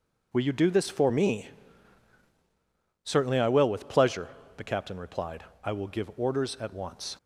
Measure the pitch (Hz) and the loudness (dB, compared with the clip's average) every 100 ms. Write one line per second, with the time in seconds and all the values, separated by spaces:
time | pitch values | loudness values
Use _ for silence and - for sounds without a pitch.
0 | _ _ _ 123 131 135 170 185 - - | _ _ _ 0 0 2 4 4 0 2
1 | 139 120 196 107 - - - _ _ _ | 2 4 2 0 -8 -20 -20 _ _ _
2 | _ _ _ _ _ _ _ _ _ _ | _ _ _ _ _ _ _ _ _ _
3 | - 147 127 131 117 139 135 101 - - | -2 0 2 2 4 4 4 0 0 4
4 | 127 95 82 - - - - 104 - 92 | 4 2 -12 -16 -20 -18 -6 -6 -6 -12
5 | 87 - 85 80 - _ 104 104 98 110 | -8 -6 -6 -10 -16 _ -8 -6 -6 -6
6 | 98 113 123 135 127 - 110 95 90 - | -8 -4 -4 -2 -4 -6 -10 -10 -12 -12
7 | - - | -14 -14